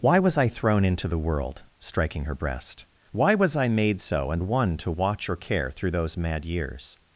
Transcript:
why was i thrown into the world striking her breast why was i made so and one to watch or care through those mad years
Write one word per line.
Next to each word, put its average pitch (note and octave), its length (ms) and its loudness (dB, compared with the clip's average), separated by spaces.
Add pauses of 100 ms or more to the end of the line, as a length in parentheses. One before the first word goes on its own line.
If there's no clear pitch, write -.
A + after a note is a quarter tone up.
why E3 160 6
was F#3 180 4
i C3+ 120 4
thrown G#2+ 360 2
into F#2 240 2
the E2 120 0
world D2+ 420 -2 (160)
striking D#2 460 -2
her D2+ 100 -4
breast C2 520 -8 (260)
why D3 220 2
was F#3+ 200 2
i C3+ 140 2
made G#2+ 320 2
so C#2+ 320 -2
and E2+ 180 0
one G#2 300 0
to F2 140 -4
watch F#2+ 360 -2
or F2+ 80 -2
care D2+ 360 -2
through - 180 -4
those E2 260 -2
mad D#2+ 300 -2
years D#2 540 -6 (160)